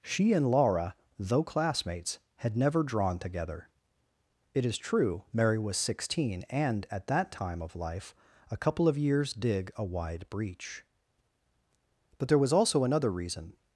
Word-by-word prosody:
She 210 Hz, +5 st, +3 dB
and 145 Hz, -, +3 dB
Laura, 100 Hz, -9 st, +3 dB, 0.2 s
though 120 Hz, +9 st, +2 dB
classmates, 155 Hz, -, -2 dB, 0.2 s
had 120 Hz, -1 st, -3 dB
never 145 Hz, +5 st, +4 dB
drawn 100 Hz, -, -1 dB
together. 90 Hz, -3 st, -8 dB, 0.8 s
It 135 Hz, -, +1 dB
is 115 Hz, -4 st, 0 dB
true, 100 Hz, -, 0 dB
Mary 110 Hz, -1 st, +3 dB
was 105 Hz, -3 st, -2 dB
sixteen, 105 Hz, -, -1 dB
and, 125 Hz, -8 st, 0 dB
at 100 Hz, -1 st, -7 dB
that 185 Hz, +2 st, +1 dB
time 85 Hz, -3 st, -6 dB
of 80 Hz, +2 st, -10 dB
life, 85 Hz, -1 st, -8 dB, 0.4 s
a -, -, -6 dB
couple 155 Hz, +2 st, +2 dB
of 155 Hz, -3 st, +4 dB
years 145 Hz, -1 st, +2 dB
dig 100 Hz, -4 st, -2 dB
a 105 Hz, -, -4 dB
wide 85 Hz, -4 st, -6 dB
breach. 100 Hz, -3 st, -7 dB, 1.3 s
But 135 Hz, -, -3 dB
there 150 Hz, -, +7 dB
was 140 Hz, -1 st, +3 dB
also 170 Hz, -, +5 dB
another 130 Hz, -2 st, +2 dB
reason. 85 Hz, -2 st, -7 dB
110 Hz, 155 wpm, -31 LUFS, 90-145 Hz, 1.3 s, there